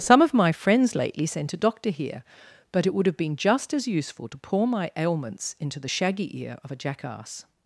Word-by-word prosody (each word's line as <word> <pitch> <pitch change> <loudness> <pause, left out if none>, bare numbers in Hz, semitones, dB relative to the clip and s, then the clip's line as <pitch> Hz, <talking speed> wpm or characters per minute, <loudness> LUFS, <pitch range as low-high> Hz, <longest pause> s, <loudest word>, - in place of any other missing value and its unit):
Some 250 +6 +9
of 325 -4 +3
my 200 -9 +6
friends 220 +8 +3
lately 155 +1 -1
sent 155 -1 -5
a - - -5
doctor 220 +1 0
here, 140 -6 -7 0.5
but 180 0 +2
it 190 - +2
would 195 - +1
have 190 -5 +2
been 155 -3 -2
just 210 - +2
as 285 -5 -1
useful 155 - -4
to - - -15
pour 195 +9 0
my 220 -9 -1
ailments 155 -8 -3
into 145 -1 -6
the 135 - -10
shaggy 185 +3 -2
ear 120 - -9
of 140 0 -12
a - - -7
jackass. 125 -5 -9
170 Hz, 220 wpm, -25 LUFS, 145-215 Hz, 0.5 s, Some